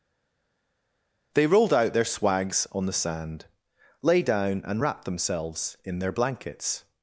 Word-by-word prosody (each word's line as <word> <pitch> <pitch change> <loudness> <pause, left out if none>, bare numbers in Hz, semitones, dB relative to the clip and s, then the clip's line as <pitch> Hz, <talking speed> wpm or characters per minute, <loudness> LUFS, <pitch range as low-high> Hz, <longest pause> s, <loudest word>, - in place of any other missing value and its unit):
They 150 - +5
rolled 210 +5 +5
out 115 - +4
their 115 - +4
swags 95 -4 +1
on 95 -1 -3
the 95 - -3
sand, 80 -2 -3 0.6
lay 175 +2 +5
down, 100 - 0
and 105 +3 -3
wrapped - - -2
themselves 80 -2 -3
in 90 -1 -6
their 95 0 -2
blankets. 120 +3 -3
95 Hz, 135 wpm, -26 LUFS, 90-115 Hz, 0.6 s, They